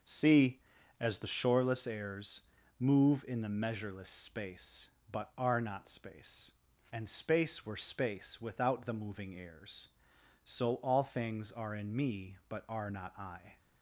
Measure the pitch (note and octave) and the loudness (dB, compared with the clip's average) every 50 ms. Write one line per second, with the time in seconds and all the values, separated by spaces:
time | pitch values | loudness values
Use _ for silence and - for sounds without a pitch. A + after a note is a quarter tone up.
0 | _ - - - - D#3 D#3 D3 C3+ B2+ B2+ _ _ _ _ - - _ _ _ | _ -6 -2 4 8 10 10 10 8 6 2 _ _ _ _ -20 -20 _ _ _
1 | A#2+ A#2 G#2 - - G#2+ - - - B2+ B2 B2+ B2+ B2+ B2+ B2+ - A#2+ A2 G#2+ | -2 -2 0 -2 -6 -4 -4 2 4 6 6 6 4 4 0 0 -2 -6 -6 -6
2 | G#2 G2+ G2 G2+ G#2 - - - _ _ _ _ _ _ _ _ B2 C3+ C#3 C#3 | -6 -6 -8 -8 -8 -6 -8 -8 _ _ _ _ _ _ _ _ 4 6 8 8
3 | C#3 C#3+ D3 C3+ - B2+ B2 A#2 A2 G#2 G#2 G#2 A2 A2+ A2+ G2 G#2+ G#2 F#2+ F#2+ | 8 8 6 4 0 -4 -4 -2 -2 -2 0 0 0 -2 -2 -4 -6 -8 -8 -10
4 | F#2 - - - - - - A2+ G#2 F#2 F#2 - - - - - - - _ _ | -10 -8 -8 -8 -8 -6 -6 -6 -6 -6 -8 -10 -10 -10 -8 -10 -10 -16 _ _
5 | _ - G#2 A2 G#2 - _ - B2+ B2+ A#2+ A#2 A#2 A2 G2 F#2+ - - - - | _ -6 -6 -6 -6 -6 _ 0 2 4 4 4 2 -2 -4 -8 -10 -12 -14 -12
6 | - G2+ - - - - - - - - _ _ _ _ _ _ _ - - A2+ | -12 -16 -18 -14 -12 -10 -10 -10 -10 -12 _ _ _ _ _ _ _ -10 -8 -8
7 | A2 G#2 - - - - D#3+ E3 E3 D3+ - - - A2 G#2+ - - - - - | -6 -6 -6 -6 2 4 4 4 4 0 -2 -6 -6 -8 -6 -4 -4 -6 -2 0
8 | C3+ A2+ G2+ F#2+ - - - - A#2 A2+ - - B2 B2+ C3+ A#2+ A#2 - A2+ G#2+ | -2 -2 -2 -6 -10 -12 -10 -8 -8 -8 -2 2 2 2 2 2 -2 -4 -4 -4
9 | G#2+ G#2 G2 - G2+ F#2+ F#2 F2+ F2+ E2+ D#2+ D#2 G2 - - - - - _ _ | -4 -6 -6 -8 -8 -10 -10 -12 -12 -14 -14 -16 -14 -10 -10 -10 -10 -10 _ _
10 | _ _ _ _ _ - _ _ _ - - - B2 A#2 B2+ C3 - C3 B2+ C3+ | _ _ _ _ _ -20 _ _ _ -12 -4 0 0 0 0 0 0 2 4 4
11 | C#3 - - B2+ A#2 A2+ A2 A2 G#2+ G#2 - A#2 A2+ G#2+ G#2+ G#2 G#2 G2+ G#2+ B2+ | 2 2 -2 -4 -2 -2 -4 -4 -6 -8 -8 -8 -6 -6 -4 -4 -4 -4 -2 -2
12 | C#3+ C3+ G#2 G2 F#2+ F#2 F#2 - _ _ A2 G#2 - - A2+ A2 G#2 G2+ G2+ G2 | -2 -2 -2 -4 -10 -12 -16 -20 _ _ -10 -10 -8 -6 -6 -6 -4 -4 -6 -8
13 | F#2 F#2 - - G2 F#2 F2 F2 F2+ F2+ F2 _ _ _ _ _ | -8 -10 -10 -10 -12 -10 -12 -14 -16 -20 -20 _ _ _ _ _